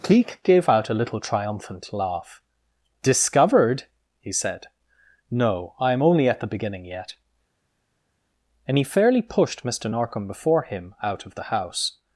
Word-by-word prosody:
Cleek 210 Hz, +6 st, +4 dB
gave 180 Hz, -2 st, +5 dB
out 110 Hz, 0 st, +4 dB
a 115 Hz, -, -1 dB
little 110 Hz, -1 st, -3 dB
triumphant 100 Hz, -3 st, -6 dB
laugh. 95 Hz, -4 st, -6 dB, 0.6 s
"Discovered?" -, -, +4 dB, 0.4 s
he -, -, -12 dB
said. -, -, -2 dB, 0.6 s
"No, 110 Hz, -8 st, -1 dB
I 130 Hz, 0 st, +2 dB
am 125 Hz, +1 st, 0 dB
only 160 Hz, -4 st, +5 dB
at 120 Hz, -, +1 dB
the 120 Hz, -, -8 dB
beginning 100 Hz, -4 st, -7 dB
yet," 90 Hz, -1 st, -11 dB, 1.5 s
and 135 Hz, -, 0 dB
he 140 Hz, -, +3 dB
fairly 230 Hz, -, +4 dB
pushed 190 Hz, -, -1 dB
Mister 115 Hz, -2 st, -4 dB
Narkom 115 Hz, -2 st, -4 dB
before 160 Hz, +9 st, +1 dB
him 100 Hz, -, -11 dB
out 100 Hz, -3 st, -5 dB
of -, -, -19 dB
the -, -, -11 dB
house. -, -, -3 dB
115 Hz, 150 wpm, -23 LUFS, 100-150 Hz, 1.5 s, gave